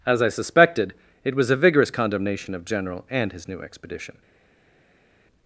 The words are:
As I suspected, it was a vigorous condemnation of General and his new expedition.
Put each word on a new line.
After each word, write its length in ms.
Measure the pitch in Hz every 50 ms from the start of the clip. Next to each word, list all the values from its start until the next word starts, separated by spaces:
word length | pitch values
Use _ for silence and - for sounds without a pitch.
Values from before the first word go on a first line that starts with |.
| _
As 160 | 127 123 113
I 100 | 120 107
suspected, 640 | - - 107 - - 165 170 165 165 - 101 92 - _ _ _ _ _ _
it 120 | 139 131
was 160 | 139 131 113
a 40 | 131
vigorous 360 | 131 151 185 156 143 120 -
condemnation 640 | - - 117 104 104 98 98 101 101 95 - - 95
of 100 | 87 85
General 400 | - 107 101 95 92 90 90 - _
and 240 | 127 131 113 95 92
his 140 | 87 85
new 140 | - 95 82
expedition. 540 | - - - - - - 85 82 - - - _ _ _ _ _ _ _ _ _ _ _ _ _ _ _ _ _ _ _ _ _ _ _ _ _ _